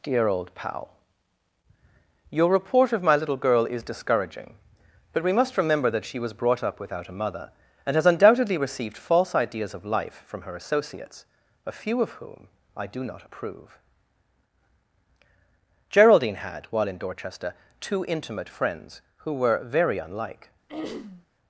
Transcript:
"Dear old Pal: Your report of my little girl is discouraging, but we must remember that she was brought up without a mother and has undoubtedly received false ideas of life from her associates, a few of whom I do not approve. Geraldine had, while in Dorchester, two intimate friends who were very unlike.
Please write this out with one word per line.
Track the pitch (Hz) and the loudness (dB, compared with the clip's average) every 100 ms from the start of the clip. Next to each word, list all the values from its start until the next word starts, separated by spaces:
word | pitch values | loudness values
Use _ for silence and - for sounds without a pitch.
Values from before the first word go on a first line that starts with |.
"Dear | - 123 110 | 0 2 2
old | 92 90 | 0 -4
Pal: | - - - - _ _ _ _ _ _ _ _ _ _ _ _ _ - | -10 -8 -8 -12 _ _ _ _ _ _ _ _ _ _ _ _ _ -6
Your | 151 170 | 2 4
report | 190 185 254 254 | 4 4 2 4
of | 214 | 2
my | 175 | 4
little | 147 151 135 | 2 2 0
girl | 131 120 | 4 4
is | 117 120 | 2 -4
discouraging, | 110 113 - 113 90 - - - _ _ _ _ _ | -8 -10 0 0 0 -10 -16 -20 _ _ _ _ _
but | 170 | -2
we | 175 | 0
must | 202 254 - | 2 2 0
remember | 160 151 127 | 0 2 2
that | 110 | -2
she | - 131 | -6 -8
was | 117 | -8
brought | 104 120 123 | -2 0 0
up | 110 - | -2 -6
without | 98 90 90 | -8 -8 -8
a | 90 | -6
mother | 107 87 60 _ _ _ | -6 -6 -14 _ _ _
and | - | 0
has | 151 175 | 4 4
undoubtedly | 170 202 240 220 170 | 8 8 8 0 -2
received | 135 - 110 - | -2 -4 -8 -8
false | - 170 185 | 2 2 4
ideas | 156 117 113 104 | 0 -2 -4 -6
of | 92 | -8
life | 101 107 82 - | -2 -2 -2 -12
from | - 98 | -12 -12
her | 92 | -10
associates, | 87 - 147 147 90 - - - _ _ _ - | -12 -2 -2 -2 -14 -16 -18 -20 _ _ _ -12
a | |
few | - 214 247 | -8 -4 -2
of | 233 | -2
whom | - - - 98 _ _ | -6 -16 -18 -20 _ _
I | - 104 | -10 -8
do | 131 | -6
not | 127 87 | -8 -10
approve. | - - 110 85 76 - _ _ _ _ _ _ _ _ _ _ _ _ _ _ _ _ _ _ _ _ _ | -18 -12 -12 -12 -20 -20 _ _ _ _ _ _ _ _ _ _ _ _ _ _ _ _ _ _ _ _ _
Geraldine | 202 226 190 117 95 | 8 8 8 4 -6
had, | 98 78 - | -10 -12 -4
while | 110 101 | -2 -2
in | 90 | -4
Dorchester, | 95 90 95 - 90 - _ _ | -10 -8 -12 -8 -10 -10 _ _
two | - 196 | -6 -4
intimate | 180 160 - 104 90 | -2 -6 -6 -10 -10
friends | - 123 82 - - _ _ | -4 -4 -4 -14 -20 _ _
who | - | -8
were | 139 123 110 | 0 2 0
very | 120 139 165 98 | 0 0 0 -2
unlike. | 80 101 110 - - _ _ 302 320 - 220 180 _ _ | -6 -8 -10 -12 -20 _ _ -10 -10 -10 -14 -20 _ _